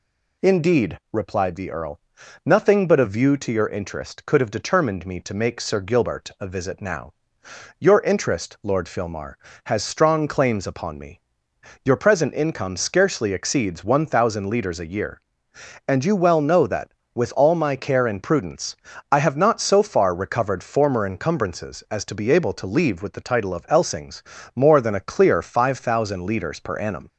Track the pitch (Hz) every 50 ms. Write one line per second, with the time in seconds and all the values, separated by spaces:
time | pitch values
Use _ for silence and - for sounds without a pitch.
0 | _ _ _ _ _ _ _ _ - 190 190 180 147 180 175 143 107 82 - -
1 | _ _ - 110 98 - - 104 95 92 85 92 95 82 - 82 80 73 71 _
2 | _ _ _ _ - - - - _ 135 170 214 - - 202 202 190 160 170 139
3 | 127 104 98 113 131 139 143 135 - - 113 110 107 - - 104 101 - - 76
4 | - - - - _ - - 143 131 107 110 107 - - - 185 160 113 95 90
5 | 87 95 90 87 - - 98 101 113 120 120 - - - 113 104 95 90 120 120
6 | 104 85 73 - _ - - _ 104 95 90 95 85 95 - _ 107 95 85 69
7 | 60 71 _ _ _ _ _ _ _ - - - - - _ _ 123 - 208 202
8 | - 165 202 202 - - 95 85 - - - _ - 101 98 92 87 - - 101
9 | 90 85 82 78 73 69 - _ _ - - - _ - 117 107 - - - -
10 | 160 156 160 156 151 143 - - 139 123 113 101 90 95 87 - - 85 76 71
11 | 71 69 69 _ _ _ _ _ _ _ _ _ _ - - _ _ 135 131 127
12 | - 208 214 165 160 123 - 123 151 160 - - 101 92 95 - - - - 175
13 | 196 185 - - 120 104 95 90 - - - 143 113 95 85 82 - 98 127 147
14 | 156 147 - 120 120 117 104 107 98 98 113 120 98 92 82 90 87 80 90 104
15 | 90 71 - _ _ _ _ _ _ _ _ - - - - - _ - 139 135
16 | 127 185 214 185 170 175 170 160 147 143 175 180 143 95 92 76 - _ _ _
17 | _ _ _ 117 120 113 - - 139 156 175 165 156 147 139 131 - - 135 127
18 | 123 113 101 92 - - 160 143 92 80 69 - - - - _ _ - - -
19 | _ _ 143 147 143 165 135 147 185 226 220 - - - 196 202 208 - - 120
20 | 101 92 90 87 95 - - 120 110 101 98 87 - - - 139 147 143 131 117
21 | 101 95 95 - - 160 170 143 110 92 82 - 80 67 - - _ _ 113 104
22 | - - 110 92 104 110 151 185 160 104 92 - - 95 101 151 175 131 95 85
23 | 101 95 - - - - 123 120 101 95 90 85 - - 143 165 - - - 82
24 | 71 69 - - _ - - - - - _ 120 135 151 156 143 110 113 101 95
25 | - - - - 196 165 104 85 - - - 127 120 135 131 - - 123 113 113
26 | 113 98 101 90 87 92 113 107 85 78 71 - _ - 85 - 101 107 92 69
27 | - - _